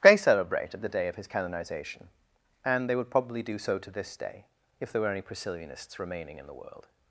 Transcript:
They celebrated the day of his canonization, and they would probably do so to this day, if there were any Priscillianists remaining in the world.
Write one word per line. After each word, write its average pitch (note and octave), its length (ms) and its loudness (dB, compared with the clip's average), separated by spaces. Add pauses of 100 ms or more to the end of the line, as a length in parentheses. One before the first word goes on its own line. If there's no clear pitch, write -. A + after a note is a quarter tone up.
They G3+ 160 12
celebrated G2 640 2
the A2 80 -4
day F2+ 180 -2
of F2 80 -4
his G2+ 120 -10
canonization, E2+ 800 -6 (580)
and B2+ 240 0
they B2 60 2
would B2 160 -4
probably A#2+ 320 0
do G#2+ 160 -6
so G#2 180 -2
to F#2+ 140 -12
this F#2+ 260 -10
day, F#2+ 280 -10 (340)
if A#2+ 120 -10
there A2+ 100 -2
were G#2+ 100 0
any G2 100 -6
Priscillianists E2+ 800 -12
remaining E2+ 400 -10
in C#2 80 -18
the C#2+ 60 -16
world. - 340 -18 (220)